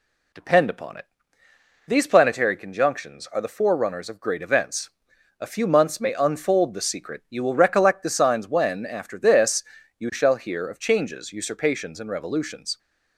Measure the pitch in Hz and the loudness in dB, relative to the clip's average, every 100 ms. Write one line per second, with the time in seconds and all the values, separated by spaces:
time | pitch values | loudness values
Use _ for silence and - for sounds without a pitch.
0 | _ _ _ - - 175 131 - 71 50 | _ _ _ -20 4 4 4 -6 -12 -14
1 | - _ _ _ _ _ _ _ - 254 | -20 _ _ _ _ _ _ _ -2 0
2 | 277 185 131 120 113 92 98 95 143 - | 6 6 6 2 0 0 -8 0 0 0
3 | - 69 - 110 104 - 214 165 107 90 | -16 -18 -8 -6 -6 -2 0 2 -2 -4
4 | 87 107 113 87 87 127 67 - - _ | -12 -8 -4 -4 0 0 0 -10 -12 _
5 | _ _ _ _ - - 220 151 156 - | _ _ _ _ -10 -4 4 4 4 0
6 | 220 - 143 151 - 190 160 95 - 92 | -6 0 0 0 0 2 2 -2 -8 -8
7 | - 73 _ 120 127 127 185 196 190 185 | -12 -16 _ -6 -2 2 4 6 2 2
8 | 156 - 135 117 98 160 123 92 110 110 | -6 2 2 2 -2 0 0 -2 -8 -10
9 | - 95 220 151 113 - - - _ _ | -12 0 4 6 4 0 -8 -20 _ _
10 | 117 - 139 127 - 85 90 107 - 226 | -10 0 0 0 -4 -6 -6 -8 -2 0
11 | 120 69 - 104 98 113 151 135 87 82 | -2 -8 -12 -12 -10 -2 -2 -2 -10 -12
12 | 107 92 - 147 147 - - - _ _ | -8 -8 -4 -6 -6 -10 -10 -12 _ _
13 | _ | _